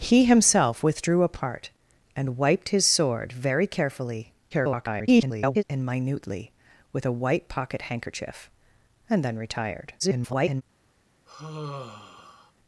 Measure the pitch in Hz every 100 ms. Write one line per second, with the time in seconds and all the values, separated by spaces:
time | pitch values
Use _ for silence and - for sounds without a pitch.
0 | - 240 240 240 - 202 127 117 156 -
1 | - 175 175 - 131 - - _ _ _
2 | _ - 135 123 143 156 - 202 - -
3 | 147 113 110 123 135 135 196 - 143 -
4 | 123 113 110 _ _ 156 135 123 113 104
5 | 107 240 135 110 127 135 - 139 127 127
6 | 127 143 - 95 - _ _ _ _ 139
7 | 135 120 127 165 _ - 131 131 - 120
8 | 127 - - - - _ _ _ _ _
9 | _ 208 131 110 113 - 110 - - -
10 | 185 123 123 127 160 135 - _ _ _
11 | _ _ _ - 156 156 147 139 117 107
12 | 107 - - - _ _